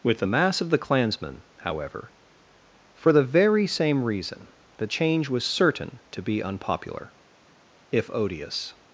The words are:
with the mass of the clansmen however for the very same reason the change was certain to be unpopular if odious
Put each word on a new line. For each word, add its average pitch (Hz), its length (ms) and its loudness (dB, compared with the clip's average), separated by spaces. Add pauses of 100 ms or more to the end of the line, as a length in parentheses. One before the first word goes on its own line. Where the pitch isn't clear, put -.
with 117 160 2
the 98 80 0
mass 156 360 2
of 170 80 -4
the 160 80 4
clansmen 107 640 -2 (140)
however - 560 -8 (800)
for - 200 4
the 147 100 8
very 196 440 4
same 147 360 2
reason 101 460 -4 (280)
the 110 100 -2
change 160 440 0
was 123 160 -2
certain - 560 0 (100)
to - 100 -10
be 107 220 -2
unpopular - 680 -6 (800)
if 117 200 0
odious 90 640 -6 (180)